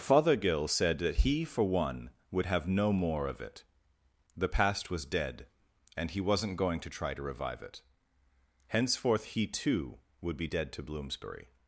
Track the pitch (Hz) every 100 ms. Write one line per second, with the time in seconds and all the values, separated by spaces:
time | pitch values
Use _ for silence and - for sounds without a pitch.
0 | - 139 160 127 95 78 76 - 87 76
1 | 82 80 - 151 165 - 98 92 71 64
2 | 60 _ _ 92 90 90 78 95 104 98
3 | 87 78 69 - 55 - _ _ _ _
4 | _ _ _ - 90 - 101 104 - 87
5 | 69 90 69 64 - _ _ _ _ -
6 | 82 98 92 101 107 90 92 80 - -
7 | 76 71 69 62 65 60 50 - _ _
8 | _ _ _ _ _ _ _ 113 127 -
9 | 127 110 - 113 104 - 151 107 65 52
10 | _ _ 85 76 82 85 76 - 71 76
11 | 69 - 50 50 - _